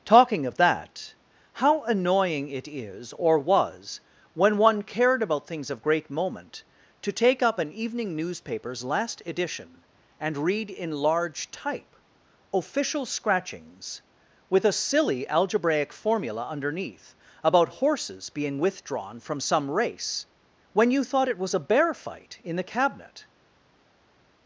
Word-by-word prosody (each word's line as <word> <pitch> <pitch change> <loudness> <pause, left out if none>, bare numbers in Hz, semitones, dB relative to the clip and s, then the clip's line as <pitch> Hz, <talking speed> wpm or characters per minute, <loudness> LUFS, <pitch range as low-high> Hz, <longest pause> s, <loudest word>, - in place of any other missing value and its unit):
Talking 225 - +8
of 125 - -5
that, 175 0 +1 0.4
how 295 +3 +3
annoying 185 -8 +1
it 135 0 -8
is 120 -5 -11
or 160 -2 +4
was 180 +7 0 0.3
when 205 +5 +4
one 220 0 +6
cared 245 +5 +2
about 155 -10 -1
things 150 -5 -7
of 125 -6 -7
great 155 0 +1
moment, 170 +6 -6 0.4
to 200 - -3
take 250 +6 +3
up 230 -2 +3
an 150 - -2
evening 225 -3 -5
newspaper's 140 -7 -6
last 150 - -2
edition 170 - -6 0.3
and 155 -1 -3
read 200 +8 -1
in 170 -4 -7
large 155 +3 -1
type 290 - -7 0.6
"Official 280 0 -1
Scratchings," 180 - -3 0.5
with 190 +3 +3
a 210 - +6
silly 280 - +1
algebraic 165 -3 +1
formula 155 - -2
underneath 155 +5 -6 0.3
about 170 +1 +4
horses 265 - -1
being 145 -1 -4
withdrawn 185 -8 -4
from 150 +5 -6
some 145 0 +1
race, 215 +11 -2 0.5
when 230 +3 +5
you 270 +2 +3
thought 265 +1 +1
it 245 - -2
was 190 +1 -4
a 190 - -1
bear 315 +10 +4
fight - - -14
in 170 -2 -6
the 185 0 -3
Cabinet. 260 +8 -3
180 Hz, 135 wpm, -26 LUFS, 150-225 Hz, 0.6 s, Talking